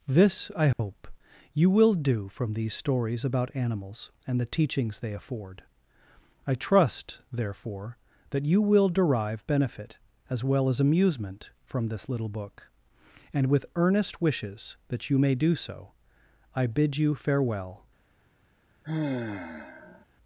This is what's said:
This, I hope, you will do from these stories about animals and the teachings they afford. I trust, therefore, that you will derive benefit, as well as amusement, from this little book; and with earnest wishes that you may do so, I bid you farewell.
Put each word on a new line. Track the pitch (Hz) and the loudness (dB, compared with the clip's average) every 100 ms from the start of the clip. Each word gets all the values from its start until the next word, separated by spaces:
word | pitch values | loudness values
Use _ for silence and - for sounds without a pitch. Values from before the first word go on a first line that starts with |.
| - | 2
This, | 135 202 - - 180 | 4 4 2 -8 0
I | 151 | 2
hope, | - 104 - - - _ - _ | 2 -4 -8 -16 -16 _ -20 _
you | 147 180 | 2 4
will | 202 220 | 6 6
do | 185 139 117 98 | 4 0 0 -4
from | - 113 | -6 -4
these | 107 110 | -2 -4
stories | - - 127 113 117 | -4 -2 0 0 -2
about | 127 127 127 | -2 -2 -2
animals | 135 123 107 98 110 - _ - | -2 -2 -2 -8 -14 -18 _ -4
and | 123 | -2
the | |
teachings | 120 - 151 - 117 - | -2 0 0 0 -4 -6
they | 113 | -8
afford. | 101 - 117 95 95 _ _ _ _ _ _ _ _ - | -8 -8 -10 -10 -16 _ _ _ _ _ _ _ _ -4
I | |
trust, | 127 - 196 143 - - - _ | -4 4 4 4 0 -14 -18 _
therefore, | 120 107 - 113 98 104 - _ _ _ | -6 -6 -6 -10 -10 -10 -14 _ _ _
that | 139 | -4
you | 147 190 | 2 2
will | 208 208 196 | 4 4 4
derive | 175 175 120 107 110 | 2 2 2 0 -6
benefit, | - 143 135 - 107 - _ _ _ | 0 0 0 -4 -16 -18 _ _ _
as | 123 | -4
well | 131 139 131 | 0 2 2
as | 123 | 4
amusement, | 143 165 196 135 98 95 - _ | 4 4 2 0 -8 -10 -18 _
from | _ 131 113 | _ -4 -4
this | 110 - | -4 -6
little | 120 113 | -4 -4
book; | 107 101 - - _ _ _ _ - - | -6 -10 -14 -20 _ _ _ _ -20 -6
and | 147 | -2
with | 131 139 - | 2 2 0
earnest | - 175 202 202 - | 0 2 2 0 0
wishes | 165 - 101 101 - - _ | 0 0 -8 -12 -16 -18 _
that | 120 - | -8 0
you | 135 | 2
may | 139 | 4
do | 131 156 | 2 2
so, | 165 - 95 95 _ _ _ _ _ _ | 0 -4 -12 -16 _ _ _ _ _ _
I | 131 | -2
bid | 123 113 151 139 | -2 0 0 2
you | 151 | 0
farewell. | 151 - 139 131 104 92 92 _ _ _ _ _ _ _ _ _ _ 151 156 147 127 113 101 85 80 - - - - _ _ | 0 0 0 0 -2 -6 -14 _ _ _ _ _ _ _ _ _ _ -6 -4 -2 -2 -4 -8 -10 -14 -16 -20 -20 -20 _ _